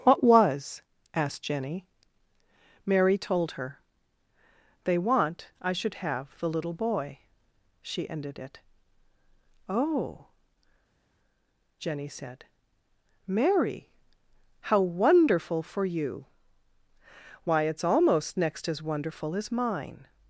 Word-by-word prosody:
"What 260 +1 +7
was?" 215 - +6 0.3
asked 150 -3 -2
Jenny. 145 +6 -5 1.0
Mary 190 0 +4
told 175 -5 -1
her. 135 +1 -9 1.0
"They 180 -1 +2
want 175 -5 +1
I 185 0 -1
should 200 +3 -4
have 140 -5 -5
the 170 - -2
little 165 +1 -3
boy," 165 -9 -3 0.6
she - - -5
ended 145 -2 -8
it. 130 +2 -14 1.1
"Oh..." 275 +9 -2 1.5
Jenny 145 -4 -6
said. 125 -2 -13 0.8
"Mary! 260 - +1 0.7
How 210 -2 +3
wonderful 185 - +4
for 195 +4 -3
you! 165 -5 -4 1.2
Why, 160 -2 +3
it's 155 +2 -3
almost 170 - +3
next 170 -1 -2
as 155 -2 -3
wonderful 155 +1 -5
as 210 +3 -4
mine!" 240 0 -4
170 Hz, 100 wpm, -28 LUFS, 155-205 Hz, 1.5 s, What